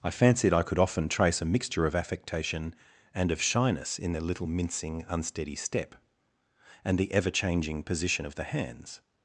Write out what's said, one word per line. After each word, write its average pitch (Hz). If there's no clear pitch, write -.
I 87
fancied 120
I 85
could -
often 90
trace 87
a 85
mixture -
of 78
affectation 82
and 92
of 78
shyness 120
in 87
their 80
little 87
mincing 82
unsteady 80
step, -
and 95
the 95
ever 95
changing 78
position 82
of 76
the 78
hands. -